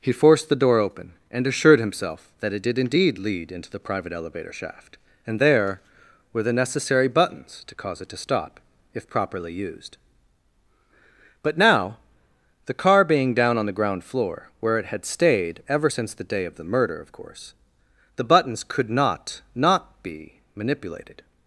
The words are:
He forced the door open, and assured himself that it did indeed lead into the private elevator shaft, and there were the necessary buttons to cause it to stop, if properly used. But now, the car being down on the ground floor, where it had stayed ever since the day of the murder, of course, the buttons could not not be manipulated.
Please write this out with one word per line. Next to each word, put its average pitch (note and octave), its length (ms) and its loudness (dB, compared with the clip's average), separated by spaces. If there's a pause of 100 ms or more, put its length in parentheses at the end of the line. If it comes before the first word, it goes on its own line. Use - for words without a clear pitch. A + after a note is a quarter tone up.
He C3 100 -2
forced D3+ 380 6
the D3 60 2
door B2 240 4
open, F2 340 -4 (160)
and B2 160 -4
assured C#3+ 340 6
himself G2 480 -6 (120)
that G#2+ 120 -4
it G2+ 120 -6
did A#2+ 160 -2
indeed C3 380 0
lead F#2 340 -6
into F2+ 180 -12
the G2+ 100 -10
private F#2 320 -6
elevator E2+ 400 -10
shaft, - 460 -14 (280)
and A2+ 140 -6
there G#2+ 420 2 (520)
were A2+ 100 -2
the A#2 80 0
necessary C3 560 0
buttons - 600 -2
to - 80 -18
cause F#2 260 -8
it F#2 80 -14
to F#2+ 80 -14
stop, F#2+ 420 -4 (360)
if - 140 -10
properly F#2 440 -4
used. F2+ 440 -10 (1500)
But D#3 140 0
now, C3 400 4 (680)
the C3 80 -6
car G3 300 4
being C#3 300 2
down A#2+ 240 2
on G#2+ 100 -2
the G2+ 40 -4
ground F#2+ 320 -2
floor, G2+ 460 -6 (100)
where A2+ 200 0
it - 80 -8
had - 180 -8
stayed G2 640 0
ever D3 220 0
since A#2 260 -4
the G#2 100 -12
day F#2+ 220 -4
of E2+ 100 -10
the D#2+ 80 -14
murder, F2 380 -2
of - 100 -20
course, - 420 -18 (640)
the B2+ 80 -4
buttons C#3 400 2
could A2+ 260 -4
not A#2 520 -2 (140)
not E3 480 0
be D#2 360 -14 (140)
manipulated. G#2+ 680 -8 (240)